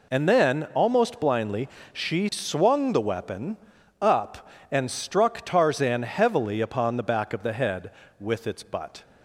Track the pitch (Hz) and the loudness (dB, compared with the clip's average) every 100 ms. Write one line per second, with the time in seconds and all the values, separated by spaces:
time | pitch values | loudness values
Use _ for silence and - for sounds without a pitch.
0 | _ 135 156 247 147 143 156 135 214 247 | _ 0 4 6 4 2 -2 0 2 2
1 | 233 - 151 120 107 101 135 - - - | 2 0 0 2 0 -4 -6 -10 -16 -10
2 | - 160 208 - - 147 202 285 269 147 | -4 -2 -2 -4 -6 2 4 4 0 0
3 | 104 90 - 95 151 220 - _ _ _ | 0 -4 -6 -8 -8 -10 -16 _ _ _
4 | 202 135 104 - - - - 139 127 - | 2 2 0 -14 -20 -20 -4 -2 -2 -6
5 | - 180 226 226 - 180 156 135 135 120 | -2 2 2 0 0 2 2 2 0 0
6 | 120 - 233 175 107 110 - 135 117 120 | -4 0 2 2 0 -2 -2 0 0 -2
7 | 110 113 104 110 113 110 120 92 95 - | -2 -2 -2 -4 -4 -2 -2 -2 -10 -20
8 | - _ 101 110 110 98 - 95 76 - | -20 _ -4 -4 -4 -8 -8 -10 -10 -16
9 | - _ | -20 _